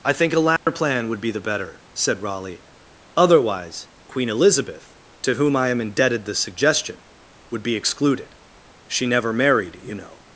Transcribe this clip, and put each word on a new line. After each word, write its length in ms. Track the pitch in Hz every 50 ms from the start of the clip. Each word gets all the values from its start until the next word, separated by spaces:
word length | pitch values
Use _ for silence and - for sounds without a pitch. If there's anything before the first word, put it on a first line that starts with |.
| -
"I 100 | 135 143
think 200 | - 170 160 160
a 60 | 160
latter 320 | 160 160 160 165 - 165
plan 380 | - - 160 147 135 123 113 113
would 120 | 113 101
be 100 | 101 113
the 80 | 104 107
better," 420 | 98 107 104 98 95 87 - - - - -
said 280 | - - 135 110 98
Raleigh. 420 | 101 101 98 95 95 95 87 - - - - - - - - - - - -
"Otherwise 720 | 165 180 175 170 151 123 110 98 92 87 82 - - - - - - -
Queen 220 | - - 131 127 117
Elizabeth, 640 | 107 117 175 202 - 143 117 - 80 78 - - - - - - - -
to 140 | - 131 123
whom 200 | 135 147 147 139
I 140 | 131 127 127
am 100 | 123 120
indebted 460 | 113 107 101 127 131 127 120 113 101
the 100 | 104 98
suggestion, 680 | - - 101 95 - 139 151 151 - - - 98 - - - - - - - - - - -
would 120 | 117 113
be 140 | 101 117 117
excluded. 600 | 104 - - - - 143 143 131 - - - - - - - - - - - - - -
She 180 | - - - 131
never 260 | 123 120 123 110 113
married, 480 | 110 117 131 143 139 - 92 87 - -
you 120 | - 139 110
know." 280 | 98 87 - - - - - -